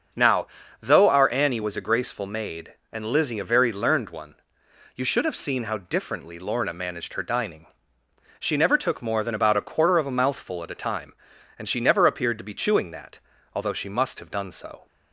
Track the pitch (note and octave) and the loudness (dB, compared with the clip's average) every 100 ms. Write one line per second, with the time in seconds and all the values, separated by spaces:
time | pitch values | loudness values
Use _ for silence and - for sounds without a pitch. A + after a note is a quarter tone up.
0 | _ - A#2+ G2 - - - - A2 D#3 | _ 4 6 6 -2 -14 -20 -12 4 6
1 | G3 C#3 C3+ B2+ C#3+ A#2 G#2+ G2+ F#2+ A#2 | 8 6 4 4 0 0 -2 -4 0 0
2 | B2 - G2 A2 G#2 E2 - - _ A2+ | 0 -6 -6 -4 -6 -8 -12 -20 _ -8
3 | G#2+ C#3+ C#3 A2 F#2+ A#2+ B2 G2+ A#2+ D3+ | 0 0 0 -4 2 2 2 2 0 0
4 | A2 E2 D#2 - _ _ _ _ - - | -2 -10 -12 -18 _ _ _ _ -20 -6
5 | C3 A3+ D4+ - - B2+ A2 G#2+ F2+ E3+ | -2 0 -2 -4 -4 -4 -4 -6 -2 -4
6 | - G2 D2+ E2+ F#2 A#2+ G2 E2+ F2+ F2 | -2 -8 -8 -8 -4 -2 -2 -4 -6 -6
7 | - - F2+ A#2+ G#2 D#2 - _ _ _ | -8 -8 -4 -2 -4 -10 -20 _ _ _
8 | _ _ _ _ - C#3+ E3+ - - - | _ _ _ _ -4 2 2 2 0 -4
9 | A#2 A2 G#2+ A2 A2 G#2 - - E3 F3 | -2 0 0 2 4 2 0 2 4 4
10 | C#3 B2+ C3 - - F2 E2+ F2+ A#2+ G2 | 2 0 0 -2 -8 -8 -6 -6 -4 -6
11 | C#3+ _ - - _ - A2+ B2+ A#2+ F#3+ | -8 _ -20 -20 _ -10 -6 0 2 4
12 | E3+ - B2 A2 G2 - - G#3 F#2 D#2+ | 4 4 -2 -2 -8 -4 2 2 0 -12
13 | - - _ _ _ G2+ G2+ G2 G2 G#2 | -14 -20 _ _ _ -4 -2 -4 -4 -2
14 | C3 - E2 G2+ G2 - - - _ _ | -2 -4 -6 -6 -6 -10 -14 -16 _ _
15 | _ | _